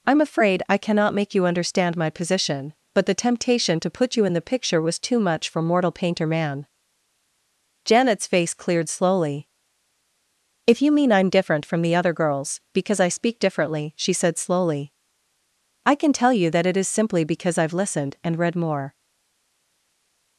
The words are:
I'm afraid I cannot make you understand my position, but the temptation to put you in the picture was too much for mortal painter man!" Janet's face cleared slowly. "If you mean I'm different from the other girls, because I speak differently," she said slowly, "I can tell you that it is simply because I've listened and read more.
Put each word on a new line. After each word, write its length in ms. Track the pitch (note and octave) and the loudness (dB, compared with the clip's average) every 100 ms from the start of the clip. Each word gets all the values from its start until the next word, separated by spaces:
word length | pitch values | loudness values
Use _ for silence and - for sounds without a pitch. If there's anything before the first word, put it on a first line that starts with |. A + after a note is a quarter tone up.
| - | 4
I'm 140 | D4 | 2
afraid 420 | D4+ - G#3+ F#3 - | 2 2 2 2 0
I 120 | G3+ | -2
cannot 340 | - G#3 G#3 | 2 2 2
make 220 | G3+ G3+ | 0 -2
you 100 | G3+ | 0
understand 500 | F3+ F3 E3+ - F3 | 0 0 -2 -2 -2
my 140 | E3+ D#3+ | -2 -4
position, 640 | - E3 F#3 - C#3 C#3 - _ | -4 -4 -2 -2 -4 -8 -16 _
but 100 | G3+ | 0
the 80 | F#3+ | 0
temptation 680 | F#3 A#3+ A#3+ - A#3+ - E3 | -2 -2 -2 0 0 0 0
to 80 | F3 | -2
put 280 | - B3 A#3+ | -2 -2 0
you 80 | |
in 80 | G3 | 0
the 80 | E3+ | 0
picture 400 | - B3+ - E3 | -2 -4 0 0
was 160 | D#3+ E3+ | 0 -4
too 220 | - A#3+ | -2 0
much 280 | F#3+ D#3 - | 0 -2 -4
for 140 | E3+ | -4
mortal 300 | E3 F3+ F3+ | 0 0 0
painter 340 | - F3+ E3+ | -2 -4 -2
man!" 400 | D#3+ E3 D#3 C#3 C#3+ _ _ _ _ _ _ _ _ _ _ _ | -2 -2 -4 -6 -12 _ _ _ _ _ _ _ _ _ _ _
Janet's 400 | - A3+ C4 G3+ | 2 4 4 0
face 300 | - F#3 E3+ | 0 0 0
cleared 340 | - - E3+ E3 | -4 -2 -2 -2
slowly. 640 | - F#3 F#3+ D#3 C#3+ - _ _ _ _ _ _ _ _ _ _ _ - | -2 0 2 -2 -4 -12 _ _ _ _ _ _ _ _ _ _ _ 2
"If 160 | A#3 | 4
you 80 | C#4+ | 4
mean 220 | D4 C#4 | 4 4
I'm 160 | G3 F#3+ | 4 4
different 380 | F#3+ - D3+ - | 2 2 -2 -2
from 160 | E3+ | -2
the 140 | E3+ E3+ | 0 2
other 180 | F3 | 0
girls, 480 | E3 D#3 C#3 C#3 - _ | 0 0 0 -6 -10 _
because 260 | G3 F3+ G3+ | -4 -2 0
I 80 | F3+ | 0
speak 320 | - A#3 A3+ | 2 -2 0
differently," 560 | F#3+ - D3 D#3 D3+ - | -2 0 -2 -2 -6 -6
she 160 | - | -4
said 240 | F3 F3 D#3+ | 0 0 -2
slowly, 560 | - F3+ F3 C#3+ C#3+ _ _ _ _ _ _ _ _ _ - | -2 0 0 -2 -6 _ _ _ _ _ _ _ _ _ 0
"I 80 | |
can 180 | C#4+ D#4 | 2 2
tell 200 | C4 B3 | 2 2
you 180 | B3 E3 | 4 2
that 160 | E3+ F3+ | 2 0
it 100 | F#3 | 0
is 120 | F#3 | -2
simply 360 | - A3 F3+ | -2 0 0
because 320 | D#3+ E3 F3+ F3 | 0 -2 -2 0
I've 240 | D#3+ F3 | -2 -2
listened 360 | G3+ D#3+ C#3 - | -4 -4 -6 -6
and 160 | E3+ E3 | -6 -2
read 160 | E3+ | -2
more. 400 | F3 E3 D3 C#3 _ _ _ _ _ _ _ _ _ _ _ _ _ _ | -2 -4 -4 -8 _ _ _ _ _ _ _ _ _ _ _ _ _ _